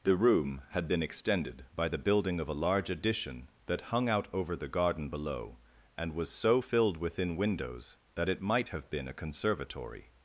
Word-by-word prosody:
The 95 Hz, -, +5 dB
room 70 Hz, -, +4 dB
had 85 Hz, -2 st, -1 dB
been 85 Hz, -1 st, +2 dB
extended 75 Hz, -, 0 dB
by -, -, +1 dB
the -, -, -2 dB
building 100 Hz, -4 st, +3 dB
of 80 Hz, -, -4 dB
a 75 Hz, -1 st, -3 dB
large 95 Hz, +5 st, +2 dB
addition 90 Hz, -, -2 dB, 0.2 s
that -, -, -3 dB
hung 120 Hz, +1 st, +2 dB
out 105 Hz, -2 st, +2 dB
over 95 Hz, -2 st, -1 dB
the -, -, -7 dB
garden 85 Hz, -4 st, +1 dB
below, 75 Hz, -4 st, -6 dB, 0.4 s
and 85 Hz, -1 st, -4 dB
was 85 Hz, +1 st, -1 dB
so 115 Hz, +3 st, +5 dB
filled 115 Hz, -7 st, +3 dB
within 85 Hz, +1 st, -2 dB
windows 85 Hz, -, -2 dB, 0.2 s
that 85 Hz, +2 st, 0 dB
it 95 Hz, -, 0 dB
might 110 Hz, +5 st, +2 dB
have 75 Hz, -2 st, -8 dB
been 70 Hz, -4 st, -4 dB
a 65 Hz, -, -8 dB
conservatory. 80 Hz, -4 st, -3 dB
85 Hz, 185 wpm, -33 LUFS, 75-100 Hz, 0.4 s, The